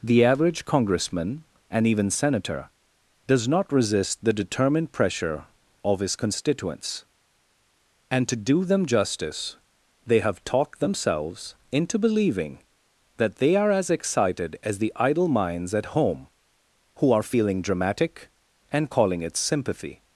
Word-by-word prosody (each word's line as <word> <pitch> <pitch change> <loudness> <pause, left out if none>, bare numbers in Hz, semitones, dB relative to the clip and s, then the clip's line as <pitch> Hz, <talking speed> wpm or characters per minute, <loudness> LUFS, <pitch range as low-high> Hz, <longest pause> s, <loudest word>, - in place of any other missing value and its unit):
The 120 +1 +6
average 160 +6 +3
Congressman 100 - 0 0.3
and 115 0 +1
even 105 -3 +2
Senator 135 0 -1 0.6
does 130 -3 +3
not 175 +6 +1
resist 110 -8 +2
the 115 0 +3
determined 135 +9 0
pressure - - -1 0.4
of 100 -1 +2
his 100 -1 -1
constituents, 115 +8 -3 1.0
and 130 -1 +1
to 125 - 0
do 135 - +2
them 195 -1 +2
justice 115 -7 -1 0.5
they 115 -1 +5
have 105 -4 -3
talked - - -1
themselves 75 +3 -2 0.2
into 165 - 0
believing 210 - 0 0.5
that 110 -4 0
they 140 +8 +4
are 205 +1 +4
as 190 -3 +1
excited 165 - 0
as 105 -2 -3
the 110 -1 -1
idle 155 +8 +2
minds 90 - -1
at 105 -1 -3
home 65 - 0 0.7
who - - +3
are 110 +2 +1
feeling 105 -6 +1
dramatic 100 - -2 0.4
and 145 -1 -1
calling 90 -7 +2
it 80 - -7
sympathy. - - -2
115 Hz, 135 wpm, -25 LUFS, 100-155 Hz, 1.0 s, The